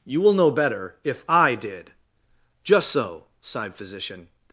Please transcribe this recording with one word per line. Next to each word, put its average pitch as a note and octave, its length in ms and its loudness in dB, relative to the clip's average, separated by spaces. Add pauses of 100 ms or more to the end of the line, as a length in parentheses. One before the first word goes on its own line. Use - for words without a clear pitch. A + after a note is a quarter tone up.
You C#3 160 -2
will G#3 120 6
know F3 180 4
better, A2+ 520 -4
if C3+ 260 -4
I E3 260 4
did!' G2 380 -14 (680)
'Just F#3+ 280 2
so,' F#2+ 360 -4 (160)
sighed G#2+ 340 -8
Physician. F#2 540 -12 (240)